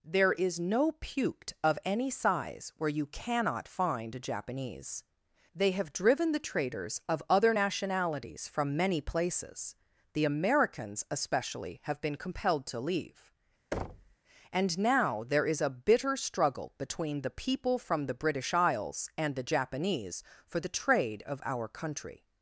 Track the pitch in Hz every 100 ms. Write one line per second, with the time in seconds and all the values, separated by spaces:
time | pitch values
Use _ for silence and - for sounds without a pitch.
0 | 151 185 190 170 185 170 175 226 311 -
1 | - - 202 - - - 156 156 185 208
2 | 269 - 214 170 95 - - _ 156 151
3 | 143 - - 240 202 120 - - 180 123
4 | 113 123 123 107 117 131 127 71 - -
5 | _ _ _ _ _ 165 196 185 160 -
6 | 196 277 330 294 - 185 127 110 90 -
7 | - 156 - 190 226 226 202 - 196 190
8 | 175 143 - - - - 143 147 190 165
9 | - 165 175 - - - - - _ _
10 | _ 151 151 147 185 285 247 - 107 104
11 | - 143 - 135 - 123 90 87 - 143
12 | 151 143 185 - 202 151 - 120 139 180
13 | - - _ _ _ _ _ - - -
14 | - _ _ - - 185 190 170 220 269
15 | 170 107 120 147 143 151 147 127 - 233
16 | 269 269 - - 151 123 80 _ 131 -
17 | 160 147 131 - - 262 254 247 - 160
18 | 135 120 156 139 - 175 175 120 80 -
19 | - - 156 131 120 147 127 131 185 156
20 | 95 - - - _ 175 - - - 240
21 | 120 104 - 139 - 127 113 - 160 143
22 | - - _ _